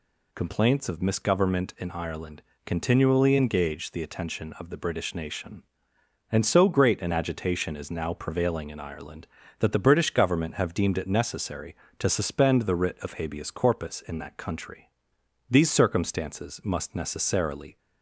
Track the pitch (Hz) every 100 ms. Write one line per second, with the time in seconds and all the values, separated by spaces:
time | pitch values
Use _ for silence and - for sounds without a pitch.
0 | _ _ _ - 87 - 113 139 - 80
1 | 92 92 - 95 95 92 92 - 90 87
2 | 85 80 78 76 _ _ - - - 127
3 | 131 131 139 139 127 95 82 78 - 87
4 | 78 - - - 78 - 82 80 87 82
5 | - 87 78 - - - _ _ _ _
6 | _ _ _ 110 107 170 185 143 131 101
7 | 87 85 82 80 92 90 - 76 73 85
8 | 82 85 - 80 85 82 76 76 71 73
9 | 80 82 - _ - _ 107 107 110 151
10 | 160 - 92 85 82 - 90 90 101 92
11 | 92 107 117 - - 71 78 - _ _
12 | 120 - - - 135 127 101 87 90 -
13 | - - 80 73 - - - - 82 -
14 | - 80 76 - - 80 - - _ _
15 | _ _ _ _ _ 131 160 - 117 -
16 | 85 - 78 - - - 104 87 - 90
17 | 78 95 - 98 80 71 73 - _ _